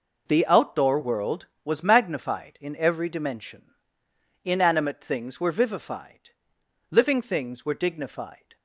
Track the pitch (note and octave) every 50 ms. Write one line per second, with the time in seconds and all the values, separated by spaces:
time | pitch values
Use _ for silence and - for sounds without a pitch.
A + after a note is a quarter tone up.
0 | _ _ _ _ _ - D3+ D#3 E3+ - E3+ G#3+ A#3+ - - D#3 C#3 C3+ C3+ D3+
1 | C3+ B2 A#2 G#2 G2+ A2+ D#3 F#3 - _ _ _ _ D3 D#3 D3 E3+ G3 G#3+ B3
2 | A3 F3+ D#3 C3+ - C#3 A2 F2 - - _ _ C#3+ D3 D3 - D#3+ E3+ E3+ D#3+
3 | E3+ E3+ D3+ E3 D3+ C#3+ B2 A2 - - - G#2+ _ _ _ _ _ _ _ _
4 | _ _ _ _ _ _ _ _ _ F#3 F3+ F#3+ F#3 E3+ E3 D#3+ D3 C#3+ - _
5 | - - C#3+ A#2+ A#2 B2+ - - F3 F3 D3+ F#3 B3 A3 G#3+ D#3+ - - A#2+ F#2
6 | C#2 - - _ _ - _ _ _ _ _ _ _ _ _ _ _ _ - -
7 | - G3 C#4 B3+ - - F#3+ D#3 B2+ B2 B2 - - D3+ D3 - F3 F3+ E3 D#3+
8 | C#3+ - - - A2+ E2+ - _ _ _ - _